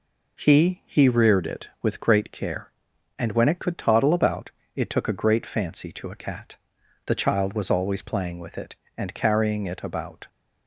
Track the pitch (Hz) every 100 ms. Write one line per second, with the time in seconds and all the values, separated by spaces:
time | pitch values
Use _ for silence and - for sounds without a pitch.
0 | _ _ _ _ - 147 175 180 _ -
1 | 131 120 113 98 87 - - _ 110 -
2 | - 107 - - 90 78 - _ _ _
3 | _ - 117 110 120 175 - 170 - 113
4 | 139 175 113 90 - _ _ - 117 131
5 | - 98 110 113 - - 87 - 87 -
6 | 90 98 - 87 - - _ _ _ _
7 | - 117 - 98 98 107 95 92 95 98
8 | - 104 90 87 85 - - - _ -
9 | 98 - 113 107 107 107 95 90 92 82
10 | 80 76 - _ _ _